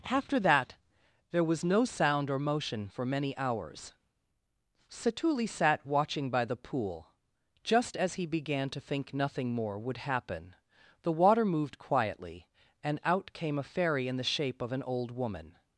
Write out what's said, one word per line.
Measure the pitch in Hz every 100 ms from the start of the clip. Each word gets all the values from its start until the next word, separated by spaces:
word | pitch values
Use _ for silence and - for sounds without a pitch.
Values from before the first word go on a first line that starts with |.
| -
After | 262 - 269
that | 185 143 123 - _ _ _ _ _
there | 170
was | 160 160
no | 175 202
sound | 247 - 151 143 143
or | 139
motion | 147 151 - 113 101
for | -
many | 127 139 139 131
hours. | 131 113 80 - - _ _ _ _ _ _ _ _ _ _
Setuli | - 233 226 330 277 226
sat | - 160 151
watching | 135 143 147 156 135
by | 123
the | 117 123
pool. | - 143 101 82 - _ _ _ _ _
Just | - 226 247
as | - 180
he | -
began | 170 160 143 139 135
to | 143
think | - 139 131
nothing | 139 139 - 127
more | 120 110 101
would | 120 123
happen, | 143 127 - 85 90 - _ _ - _
the | 175
water | 160 185 220
moved | 214 156 147 -
quietly | - 139 107 - 87 87 _ _ _ _
and | 147 147
out | 160 190 -
came | - 160 143
a |
Fairy | 135 - 170 139 127
in | 127
the |
shape | 123 - 139 -
of | 120
an | 131
old | 127 127 120
woman. | 120 120 90 78 - _